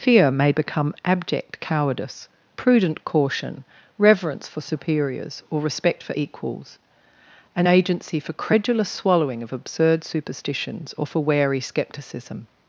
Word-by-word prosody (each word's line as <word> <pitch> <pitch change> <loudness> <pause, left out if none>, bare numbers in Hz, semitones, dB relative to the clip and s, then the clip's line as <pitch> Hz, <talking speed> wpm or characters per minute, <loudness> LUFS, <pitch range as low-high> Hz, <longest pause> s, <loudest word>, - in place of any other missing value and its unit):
Fear 225 - +7
may 140 +2 +4
become 150 0 -1
abject 180 -1 -1
cowardice, 145 -4 -3 0.3
prudent 225 -11 +3
caution, 140 -2 -1 0.4
reverence 195 -8 +4
for - - -9
superiors 150 -2 -3
or 155 -2 -1
respect 155 +3 -1
for - - -7
equals; 145 0 -7 0.8
an 175 0 +2
agency 180 -2 +3
for 155 +2 -8
credulous 215 +4 +1
swallowing 155 -11 +1
of 115 +2 -11
absurd 160 +5 +1
superstitions 150 -1 -6
or 150 - -3
for 160 0 -2
wary 145 -3 +2
scepticism. - - -7
155 Hz, 125 wpm, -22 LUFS, 145-180 Hz, 0.8 s, Fear